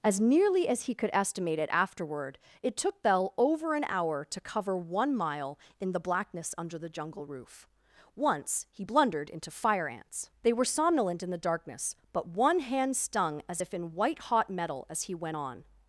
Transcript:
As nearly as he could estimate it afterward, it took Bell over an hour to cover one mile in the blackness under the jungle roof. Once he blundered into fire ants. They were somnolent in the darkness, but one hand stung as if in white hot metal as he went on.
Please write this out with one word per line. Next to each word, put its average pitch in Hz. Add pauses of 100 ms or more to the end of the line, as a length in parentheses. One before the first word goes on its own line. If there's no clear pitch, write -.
As 196
nearly 349
as -
he 240
could -
estimate 180
it 156
afterward, 151 (240)
it 247
took -
Bell 190
over 311
an 294
hour 160
to -
cover 196
one 185
mile 147 (200)
in 190
the 185
blackness 180
under 170
the 165
jungle 156
roof. 135 (480)
Once 220
he -
blundered 196
into 160
fire 190
ants. - (140)
They 233
were 240
somnolent 254
in 180
the 180
darkness, 165 (160)
but 175
one 269
hand 262
stung 160
as 170
if 180
in 170
white 233
hot 220
metal 170
as 160
he 185
went 160
on. 131 (260)